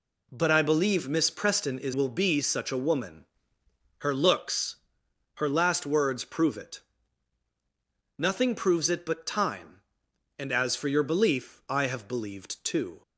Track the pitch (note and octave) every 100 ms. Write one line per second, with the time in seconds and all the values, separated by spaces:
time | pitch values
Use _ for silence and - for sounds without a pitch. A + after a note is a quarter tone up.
0 | _ _ _ B2 D#3+ D#3 D3+ D#3 G#3 F#3
1 | C3+ D#3+ D3+ - G#3 G3 C#3+ C3 C3+ C3
2 | C3+ A#2+ G3 D3 - C3 - C3 C#3 D3
3 | F#2+ D#2+ - _ _ _ _ _ _ _
4 | C#3+ C3+ E3+ D3 - - - - _ _
5 | _ _ _ - D3+ D3 F3 E3+ C#3+ D3+
6 | C#3 B2+ - - D#3+ A2 - - _ _
7 | _ _ _ _ _ _ _ _ _ _
8 | _ - E3+ G3 B3+ A3+ F#3+ E3+ D3+ E3+
9 | - D#3+ - G#3 F#3 F#2+ D#2+ - _ _
10 | _ _ _ - C3+ B2 B2+ - D3 D3
11 | C#3 F3 A3 C3 - - - C3+ C3+ B2+
12 | G2+ A#2+ G#2 G2 F2+ - - E3 G2 D#2+
13 | _